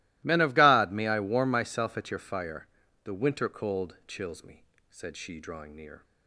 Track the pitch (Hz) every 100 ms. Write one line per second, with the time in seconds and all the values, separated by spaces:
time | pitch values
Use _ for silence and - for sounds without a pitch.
0 | _ _ 143 170 156 127 147 123 98 104
1 | 110 107 98 120 131 120 113 - 113 -
2 | - 95 - 98 85 78 - _ _ _
3 | - 95 143 139 113 - 107 95 90 -
4 | - - 92 80 - - _ _ _ -
5 | 87 76 - 80 76 80 76 76 76 76
6 | _ _